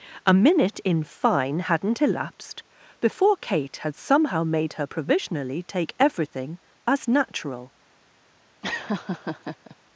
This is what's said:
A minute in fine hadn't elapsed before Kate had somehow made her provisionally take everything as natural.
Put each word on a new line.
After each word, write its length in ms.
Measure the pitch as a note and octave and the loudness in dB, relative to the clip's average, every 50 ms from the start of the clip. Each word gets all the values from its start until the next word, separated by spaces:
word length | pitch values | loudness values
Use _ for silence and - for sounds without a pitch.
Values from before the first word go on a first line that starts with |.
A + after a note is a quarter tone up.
| - - - - _ | -20 -20 -20 -2 _
A 80 | - F#3 | 4 6
minute 460 | F#3+ G3+ C#4 F#4 E4 G3 G3 - - | 6 6 6 6 6 2 2 0 -4
in 220 | - F#3+ E3+ D#3+ D3+ | -2 0 0 0 -2
fine 560 | - - - - A#3+ G3 C#3+ C3 C3+ D3 E3+ | -4 -6 -2 0 2 2 2 0 0 -2 -4
hadn't 420 | F3 - F3 D#3+ - G#3 A#3 - | 0 0 0 0 0 -2 0 0
elapsed 640 | D#4 B3 F3 C3 C3+ E3+ - - - - - - - _ _ _ - - - _ | 0 0 0 -2 -6 -8 -10 -16 -20 -18 -18 -18 -20 _ _ _ -20 -20 -8 _
before 360 | - - - - F#4 G#4 G4+ - | -2 -2 2 4 4 4 4 2
Kate 360 | - - G#3 D#3 C3+ C#3 - | -2 -2 -2 -2 -2 -4 -10
had 180 | - - D#3 D3 | -8 -8 -8 -8
somehow 480 | - - - C4+ D#4 D#4+ B3+ G3 E3 E3+ | -8 2 4 4 4 4 2 0 -2 0
made 300 | D#3+ D#3+ D#3 D#3 D#3 - | 0 0 0 -2 -2 -4
her 140 | - D3 | -6 -8
provisionally 800 | - - E3 C#3 D#3+ D4 G4 - - F3+ D3 C3+ B2+ C3 E3+ F3 | -6 -4 -6 0 0 0 0 0 -4 -6 -6 -4 -4 -6 -8 -8
take 320 | - - F#3 E3+ - - - | -6 -4 -4 -4 -4 0 0
everything 600 | C4+ D4 - - D#3 - _ C3+ C3 C#3 E3+ - _ _ _ _ _ | 0 0 2 -2 -6 -4 _ -10 -8 -8 -10 -14 _ _ _ _ _
as 200 | - C#4 C#4 - | 0 0 0 0
natural. 680 | A#3 A#3+ C#4+ C4 - - - - C#3+ C3 B2 B2 C3 _ _ _ _ _ _ _ _ _ _ _ _ _ _ _ _ _ _ - G3 - - - - A3 F3 - - F3 - - D#4+ D#3 - _ - D#3+ _ _ - - _ _ _ _ | 0 0 0 0 -2 -6 -10 -8 -8 -8 -8 -12 -16 _ _ _ _ _ _ _ _ _ _ _ _ _ _ _ _ _ _ -10 -8 -8 -8 -6 -6 -6 -6 -6 -8 -10 -8 -8 -10 -10 -8 _ -14 -14 _ _ -20 -20 _ _ _ _